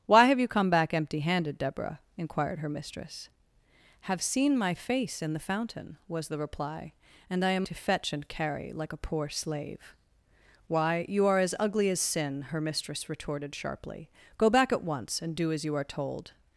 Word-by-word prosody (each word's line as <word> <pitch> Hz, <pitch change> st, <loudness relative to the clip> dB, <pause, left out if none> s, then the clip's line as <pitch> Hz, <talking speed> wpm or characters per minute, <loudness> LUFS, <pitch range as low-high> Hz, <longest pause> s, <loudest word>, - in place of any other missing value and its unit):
"Why 225 Hz, +3 st, +11 dB
have 270 Hz, 0 st, +6 dB
you 250 Hz, -, +4 dB
come 205 Hz, -4 st, +3 dB
back 165 Hz, -2 st, +4 dB
empty 155 Hz, -2 st, 0 dB
handed, 165 Hz, -1 st, +1 dB
Deborah?" 135 Hz, +4 st, -4 dB, 0.2 s
inquired 160 Hz, 0 st, -3 dB
her 150 Hz, 0 st, -4 dB
mistress. 145 Hz, 0 st, -9 dB, 0.8 s
HAVE 185 Hz, -3 st, -2 dB
seen 275 Hz, -, +4 dB
my 185 Hz, -7 st, +2 dB
face 245 Hz, +4 st, -2 dB
in 155 Hz, -1 st, -2 dB
the 160 Hz, -, -3 dB
fountain," 190 Hz, -5 st, -5 dB
was 165 Hz, -3 st, -5 dB
the 155 Hz, -1 st, -5 dB
reply, 150 Hz, +2 st, -6 dB, 0.4 s
"and 185 Hz, 0 st, +1 dB
I 190 Hz, -, +4 dB
am 190 Hz, 0 st, +1 dB
to 185 Hz, -3 st, -4 dB
fetch 185 Hz, +4 st, 0 dB
and 145 Hz, -1 st, -6 dB
carry 155 Hz, -2 st, -4 dB
like 155 Hz, -1 st, -6 dB
a 155 Hz, -, -11 dB
poor 150 Hz, -2 st, -3 dB
slave." 150 Hz, -2 st, -6 dB, 0.7 s
"Why, 165 Hz, +1 st, +2 dB
you 200 Hz, 0 st, +3 dB
are 195 Hz, -1 st, +6 dB
as 185 Hz, -1 st, +2 dB
ugly 210 Hz, -1 st, +2 dB
as 180 Hz, -3 st, +2 dB
sin!" 140 Hz, -4 st, 0 dB
her 160 Hz, +4 st, -5 dB
mistress 155 Hz, -2 st, -3 dB
retorted 145 Hz, -2 st, -6 dB
sharply. 165 Hz, -4 st, -8 dB, 0.3 s
"Go 220 Hz, 0 st, +7 dB
back 255 Hz, +1 st, +6 dB
at -, -, 0 dB
once, 155 Hz, -2 st, -3 dB
and 165 Hz, 0 st, -6 dB
do 165 Hz, -2 st, +1 dB
as 155 Hz, 0 st, -3 dB
you 150 Hz, -1 st, -2 dB
are 140 Hz, -1 st, -1 dB
told." 140 Hz, -1 st, -7 dB
160 Hz, 190 wpm, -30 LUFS, 150-190 Hz, 0.8 s, Why